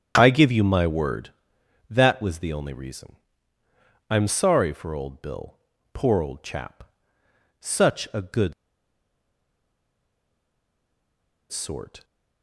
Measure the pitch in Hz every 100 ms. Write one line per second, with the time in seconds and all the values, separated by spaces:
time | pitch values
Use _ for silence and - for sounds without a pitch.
0 | _ - 123 131 147 117 101 95 85 78
1 | 73 57 - _ _ _ _ _ _ 110
2 | 131 - 104 82 85 76 71 64 65 -
3 | - _ _ _ _ _ _ _ _ _
4 | _ 107 104 - 196 160 87 73 85 76
5 | 69 69 76 50 50 _ _ _ _ -
6 | 135 98 73 67 - 76 60 _ - _
7 | _ _ _ _ _ _ - - 180 -
8 | - 107 92 120 92 - _ _ _ _
9 | _ _ _ _ _ _ _ _ _ _
10 | _ _ _ _ _ _ _ _ _ _
11 | _ _ _ _ _ - - 69 50 -
12 | _ _ _ _